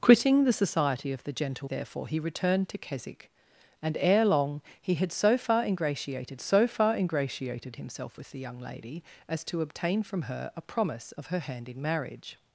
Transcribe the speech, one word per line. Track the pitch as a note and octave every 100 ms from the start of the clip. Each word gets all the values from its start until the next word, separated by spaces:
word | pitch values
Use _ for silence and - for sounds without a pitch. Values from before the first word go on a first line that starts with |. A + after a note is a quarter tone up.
Quitting | - A#3+ C4+ C#4
the | C4+
society | - F#3+ E3+ C#3+ B2+ C#3
of | C3+
the | -
gentle | C3 C#3 C3
Therefore, | C#3 C3+ C#3+ C#3 C3
he | D#3
returned | D#3+ - F3+ F#3+ F#3+
to | -
Keswick, | - C3 - - - _ _ _ _ _
and, | D#3+ D3+
ere | D3+ G3+ A3
long, | D3+ C#3+ D3 - -
he | - D#3
had | F3
so | - G#3 B3
far | - A3+
ingratiated | A3 F3+ D#3 C#3 - B2+ C3 C3
so | - G3 A#3
far | - G#3+
ingratiated | A3 F3+ D3+ C#3 - B2+ B2 B2+ B2
himself | C#3 - B2+ -
with | C3+
the | C3+
young | B2+ B2
lady, | B2 B2+ A#2 E3 - - -
as | E3
to | - E3
obtain | D#3 - F3 G#3
from | G#3 F#3+
her | A#2+ B2+ B2+ -
a |
promise | - - F#3+ A#2 -
of | - -
her | F3+
hand | C#3 B2 A#2+
in | B2
marriage. | D3 D#3+ B2+ A#2 - - _